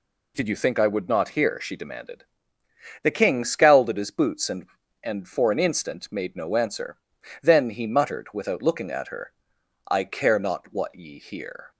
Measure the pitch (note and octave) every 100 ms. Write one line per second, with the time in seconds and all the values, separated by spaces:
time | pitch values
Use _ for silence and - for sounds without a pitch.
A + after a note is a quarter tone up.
0 | _ _ _ - A2 G#2 C3+ A#2 G#2+ G#2
1 | F2+ A2 F2+ - C#3+ - - F#2 D2 B1
2 | A#1 G1+ _ _ _ _ _ _ - -
3 | D#3 - G#3+ B2+ A#2+ - D#3 C#3 A2+ G2+
4 | G2+ - C3+ - - F#2 F#2 _ _ _
5 | A#2 G#2 F#2 - A#2 A2+ F3+ C#3+ - D#2+
6 | - G#2+ F#2 F2+ E2 A2 A2+ - - -
7 | _ _ - - C#3+ D#3+ B2 A2 A2+ B2+
8 | C#3 C#2+ - G#2 G2 F2+ C3 - F#2 C2
9 | C2+ G1+ - _ _ _ _ _ - G2
10 | F#2+ - C3+ G#2+ G2 E2 - G2+ F2 F2
11 | D#2+ C#2+ - F#2 G#1 - -